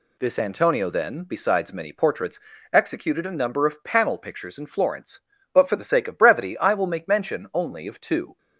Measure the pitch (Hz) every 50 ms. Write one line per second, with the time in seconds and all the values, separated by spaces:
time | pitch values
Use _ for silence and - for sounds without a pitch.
0 | _ _ _ _ 127 120 - - 113 101 95 - 170 170 151 117 98 90 82 87
1 | 78 80 117 160 180 180 110 98 - 117 95 87 85 - - 90 80 76 - -
2 | - 156 - - 90 85 - - _ - - - - _ - - - - - 110
3 | - 160 143 156 170 185 190 147 127 120 123 143 147 151 147 - _ - - 226
4 | 220 151 98 - - 101 - - - 113 - - 147 147 - 196 185 117 76 67
5 | - - - - _ _ _ _ _ _ _ 180 185 - - 92 101 - 151 127
6 | - - 85 _ 208 240 202 - 104 92 104 - 160 190 214 196 196 180 175 165
7 | 165 - 202 214 190 - 107 90 98 - - 170 180 135 87 80 78 98 - -
8 | - - 160 120 73 - - _ _ _ _